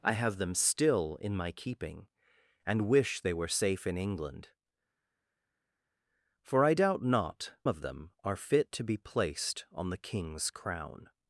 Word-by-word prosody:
I 105 - +4
have 110 -3 0
them 90 -2 -3
still 85 - +4
in 105 -1 -3
my 85 -2 -3
keeping, 125 +8 -9 0.6
and 105 +2 +1
wish 135 -1 +4
they 95 - 0
were 85 0 -3
safe 95 +2 +1
in 90 - -2
England; 90 -7 -6 1.9
for 135 +1 +4
I 155 +2 +7
doubt 190 0 +3
not 125 -5 0
of - - +1
them 80 +4 -10
are 100 0 -1
fit 145 +8 +2
to 125 - -4
be 110 -1 -1
placed 105 - -2
on 90 +2 -5
the 90 - -6
king's 80 -8 -3
crown. - - -8
100 Hz, 155 wpm, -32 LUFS, 90-125 Hz, 1.9 s, I